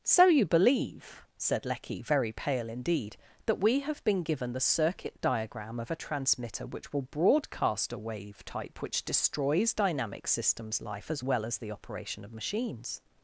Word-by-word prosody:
"So 360 - +9
you 300 - +6
believe," 190 +11 +2
said - - 0
Lecky, - - -5
very 135 -7 +1
pale 120 -1 -2
indeed, 125 -1 -2 0.3
"that 220 - +1
we 230 +8 +4
have 295 +1 -5
been 195 -4 +2
given 135 -7 -2
the 130 0 +2
circuit 165 +2 +1
diagram 110 +1 -2
of 115 - -6
a - - 0
transmitter 130 - -1
which - - -10
will 145 -1 -1
broadcast 150 - +2
a 120 - -6
wave 105 -2 -9
type - - -8
which - - -2
destroys 150 +11 +2
dynamic 150 - -1
systems 110 -1 +1
life 105 +7 -7
as 150 -5 -3
well 125 -4 0
as 115 0 -2
the 105 -2 -8
operation 105 -1 -8
of 105 - -14
machines. 125 - -4
130 Hz, 170 wpm, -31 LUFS, 110-175 Hz, 0.3 s, So